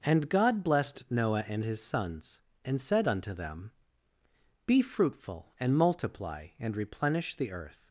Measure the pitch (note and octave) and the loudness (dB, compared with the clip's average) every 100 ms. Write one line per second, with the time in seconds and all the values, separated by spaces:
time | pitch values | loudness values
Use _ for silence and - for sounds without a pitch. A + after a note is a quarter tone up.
0 | - D#3+ D3 F#3+ A#3 A3 F3 C#3+ C3+ - | 4 2 4 4 4 2 2 2 2 -8
1 | - A#2 A2 G#2+ G#2+ G#2+ A2 A2 - B2+ | -2 0 2 0 -2 -4 -2 -4 -2 -2
2 | F2+ D#2+ - - _ _ - C3 - G#3+ | -2 -6 -12 -16 _ _ -4 -4 2 2
3 | F#3+ G2 G2+ F#2 D#2 D#2 G2+ _ _ _ | 2 0 -4 -8 -8 -8 -14 _ _ _
4 | _ _ _ _ _ _ - C4 B3+ - | _ _ _ _ _ _ 2 2 2 2
5 | E3 - - E2+ - _ B2+ C#3+ E3+ E3+ | 2 2 -12 -12 -14 _ 0 4 2 2
6 | - - F#2 D2+ D#2 - A2+ G#2 G#2 - | -6 -6 -8 -8 -12 -8 -6 -4 -6 -2
7 | D3 D#3+ D#3+ - B2 F2+ D2+ - _ | -2 0 -4 -8 -8 -8 -12 -18 _